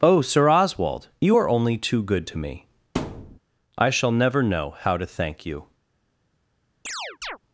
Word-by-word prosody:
"Oh, 170 Hz, -1 st, +7 dB
Sir 145 Hz, +3 st, +4 dB
Oswald, 180 Hz, +5 st, +2 dB
you 210 Hz, +8 st, +5 dB
are 235 Hz, -, +4 dB
only 115 Hz, -1 st, +1 dB
too 115 Hz, +2 st, -1 dB
good 100 Hz, -5 st, -3 dB
to -, -, -9 dB
me. 75 Hz, -2 st, -10 dB, 1.1 s
I -, -, +3 dB
shall 130 Hz, -2 st, +2 dB
never 125 Hz, +4 st, +2 dB
know 80 Hz, -10 st, -2 dB
how 90 Hz, -3 st, 0 dB
to 90 Hz, 0 st, -6 dB
thank 85 Hz, 0 st, -7 dB
you." 75 Hz, -2 st, -10 dB
115 Hz, 145 wpm, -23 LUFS, 90-140 Hz, 1.1 s, Oh